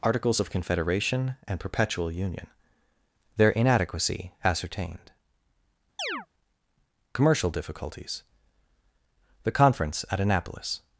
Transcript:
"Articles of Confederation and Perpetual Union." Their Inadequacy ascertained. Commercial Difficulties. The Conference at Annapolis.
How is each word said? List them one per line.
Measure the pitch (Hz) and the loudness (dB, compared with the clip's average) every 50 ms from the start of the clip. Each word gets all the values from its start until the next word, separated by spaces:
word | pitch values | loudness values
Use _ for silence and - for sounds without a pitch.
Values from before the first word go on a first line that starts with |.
| - | 2
"Articles | 113 110 113 - 120 113 - | 2 0 2 2 2 2 2
of | 98 - | 0 -2
Confederation | - 90 87 - 87 87 80 85 90 101 - - 127 127 131 131 131 _ - | -2 -4 0 0 0 0 2 2 0 0 0 -2 -2 -2 -2 -4 -6 _ -6
and | - 98 85 | -6 -6 -4
Perpetual | - 98 - - 110 - - - 85 82 | -4 -6 0 0 0 0 0 -4 -4 -4
Union." | 82 87 95 95 87 - - - _ _ _ _ _ _ _ _ _ _ _ _ _ _ _ _ _ | -2 -4 -4 -4 -4 -8 -10 -14 _ _ _ _ _ _ _ _ _ _ _ _ _ _ _ _ _
Their | - 107 107 | 6 6 6
Inadequacy | - - 117 131 127 107 87 - - 82 - - 87 85 92 90 _ _ | 6 4 4 4 4 4 2 0 -2 -4 -4 -4 -4 -6 -8 -14 _ _
ascertained. | - 92 85 - - 90 - - 87 - - - - - _ _ _ _ _ _ _ _ _ _ _ _ _ _ _ _ _ - 679 - - - - _ _ _ _ _ _ _ _ _ _ _ _ _ _ _ _ _ _ | 0 0 0 0 -4 -6 -6 -6 -6 -8 -8 -14 -18 -20 _ _ _ _ _ _ _ _ _ _ _ _ _ _ _ _ _ -10 -8 -8 -8 -8 -12 _ _ _ _ _ _ _ _ _ _ _ _ _ _ _ _ _ _
Commercial | - 139 156 156 - - 87 | 2 2 4 4 2 0 -2
Difficulties. | 78 80 73 - 78 - - 76 - - - - - - _ _ _ _ _ _ _ _ _ _ _ _ _ _ _ _ _ _ _ _ _ _ _ _ | -2 -4 -8 -8 -10 -10 -10 -10 -10 -12 -12 -12 -12 -14 _ _ _ _ _ _ _ _ _ _ _ _ _ _ _ _ _ _ _ _ _ _ _ _
The | _ 110 | _ -4
Conference | - - 139 139 127 - 80 76 - - - - | 4 6 6 6 6 2 -2 -4 -4 -8 -6 -4
at | - 95 | -2 0
Annapolis. | 98 101 98 90 - - - - - - - - _ _ _ | 2 2 2 2 0 -4 -12 -10 -10 -10 -10 -10 _ _ _